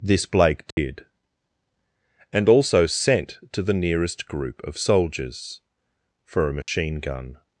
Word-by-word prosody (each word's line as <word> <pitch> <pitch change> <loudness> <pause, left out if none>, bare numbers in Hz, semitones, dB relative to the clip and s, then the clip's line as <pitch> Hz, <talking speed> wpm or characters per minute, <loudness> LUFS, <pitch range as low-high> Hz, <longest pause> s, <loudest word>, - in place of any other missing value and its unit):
This 100 -4 +2
Blake 85 -7 +3
did, 70 -5 -6 1.3
and 105 +1 +3
also 135 -8 +6
sent 75 - +1
to 105 - -3
the 105 +2 0
nearest 85 -2 -2
group 70 -4 -7
of - - -10
soldiers 75 -9 -1 0.6
for 75 - -1
a - - -6
machine 75 +2 -4
gun. 65 -3 -9
80 Hz, 125 wpm, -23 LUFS, 70-95 Hz, 1.3 s, also